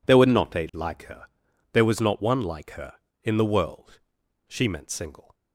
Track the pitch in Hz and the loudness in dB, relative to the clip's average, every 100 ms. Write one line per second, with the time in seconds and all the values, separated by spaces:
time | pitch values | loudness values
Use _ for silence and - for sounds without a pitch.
0 | - 131 131 117 82 90 80 80 82 76 | 6 6 6 4 0 -6 -8 -8 -10 -10
1 | - - - _ _ _ _ 117 113 107 | -18 -20 -20 _ _ _ _ 2 2 2
2 | 107 - 104 135 95 78 - - 67 - | 0 0 -2 -2 -4 -10 -14 -16 -16 -18
3 | _ _ 117 110 110 104 80 - _ - | _ _ -4 0 2 0 -2 -8 _ -20
4 | _ _ _ _ _ - 123 80 - - | _ _ _ _ _ -6 -4 -4 -10 -12
5 | 80 - _ _ _ | -12 -14 _ _ _